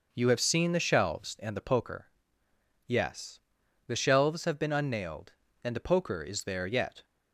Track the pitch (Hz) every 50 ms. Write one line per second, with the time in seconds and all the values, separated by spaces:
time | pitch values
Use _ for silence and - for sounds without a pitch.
0 | _ _ _ 117 120 123 123 - - - - 165 170 170 175 170 - - 156 123
1 | 101 85 - - - - - - - 110 104 98 - - 131 117 - - 90 92
2 | - _ _ _ _ _ _ _ _ _ _ _ _ _ _ _ _ - 120 113
3 | 95 65 - - - - - _ _ _ _ _ _ _ _ _ _ - 120 -
4 | - 143 135 135 143 151 160 170 - 175 156 143 156 151 147 143 147 139 120 107
5 | 92 85 78 - 92 - _ _ _ _ _ _ - 120 117 113 _ - 175 185
6 | 180 - 104 85 76 - 101 101 - 104 95 92 92 95 113 127 104 - _ -
7 | _ _ _ _ _ _